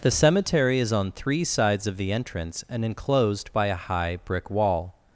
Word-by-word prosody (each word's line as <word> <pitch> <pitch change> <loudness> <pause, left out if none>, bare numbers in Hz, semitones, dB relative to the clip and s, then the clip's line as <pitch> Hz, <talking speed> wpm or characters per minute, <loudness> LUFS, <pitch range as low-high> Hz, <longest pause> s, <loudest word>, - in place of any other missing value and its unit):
The 130 - +4
cemetery 155 -3 +4
is 120 -3 0
on 100 -4 0
three 140 - -2
sides 105 - +2
of 105 -3 -3
the 100 0 -4
entrance 85 -8 -5
and 120 -2 -5
enclosed 110 -2 0
by 105 -2 +2
a 100 - -1
high 85 +1 -3
brick 90 +1 -6
wall. 95 -4 0
105 Hz, 185 wpm, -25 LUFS, 95-125 Hz, -, The